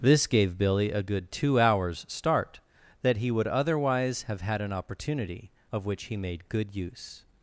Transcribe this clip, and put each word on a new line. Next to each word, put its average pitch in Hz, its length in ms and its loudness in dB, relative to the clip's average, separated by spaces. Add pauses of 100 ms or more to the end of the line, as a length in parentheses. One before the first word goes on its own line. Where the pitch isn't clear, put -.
This 143 240 6
gave 98 320 2
Billy 98 340 2
a 104 120 -2
good 95 280 -4
two 139 280 0
hours' 98 480 2
start - 520 -2 (440)
that 123 140 4
he 120 120 -2
would 110 180 2
otherwise 131 760 0
have 101 180 -6
had 107 180 -2
an 101 140 -4
opportunity 98 760 -6 (220)
of 101 120 -4
which 101 200 -4
he 110 120 -6
made 90 300 -6
good 107 260 -4
use. - 520 -10 (180)